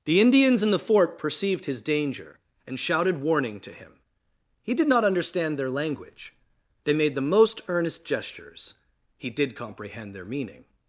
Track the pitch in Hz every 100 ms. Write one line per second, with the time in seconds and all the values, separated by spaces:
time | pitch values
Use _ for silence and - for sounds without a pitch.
0 | - 170 233 269 269 240 214 190 - 208
1 | 170 - 151 - 196 185 - 127 - 151
2 | 147 120 78 - _ _ - 131 - 165
3 | 180 160 143 156 123 104 - - 82 _
4 | _ _ _ _ _ _ - 247 302 247
5 | 214 180 165 180 160 143 131 135 156 131
6 | - - - _ _ _ _ _ - 151
7 | 156 135 139 196 220 - - 175 165 -
8 | - 123 - - 85 85 - - _ _
9 | _ _ 127 113 139 113 113 101 104 117
10 | 104 98 92 139 113 65 _ _